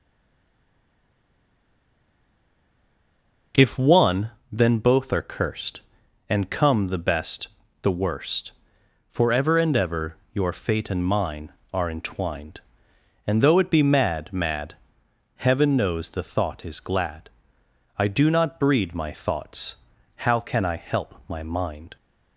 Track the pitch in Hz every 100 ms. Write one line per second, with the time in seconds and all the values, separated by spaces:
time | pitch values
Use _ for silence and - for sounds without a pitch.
0 | _ _ _ _ _ _ _ _ _ _
1 | _ _ _ _ _ _ _ _ _ _
2 | _ _ _ _ _ _ _ _ _ _
3 | _ _ _ _ _ - 131 - 131 180
4 | 110 92 110 - _ 110 117 113 123 131
5 | - 87 - - 82 - - - _ _
6 | _ _ _ 104 98 - 147 117 92 90
7 | 90 82 - - - _ _ _ 101 87
8 | 92 71 - - - _ _ _ _ _
9 | _ - 117 123 139 165 165 127 87 82
10 | 80 - _ 101 92 - - 110 - 95
11 | 90 104 87 76 78 _ _ 92 85 80
12 | - - 90 73 76 - _ _ _ _
13 | _ _ - 110 135 175 180 160 143 143
14 | 104 80 78 92 82 76 73 - _ _
15 | _ _ _ _ 127 131 147 135 98 82
16 | 82 - - - 87 - 85 76 - 95
17 | 85 78 - _ _ _ _ _ _ -
18 | 104 101 151 165 165 - 139 135 90 85
19 | 78 73 - 76 - - - - _ _
20 | _ - 120 120 - 117 92 82 - 107
21 | 82 - - 82 80 87 87 76 82 -
22 | _ _ _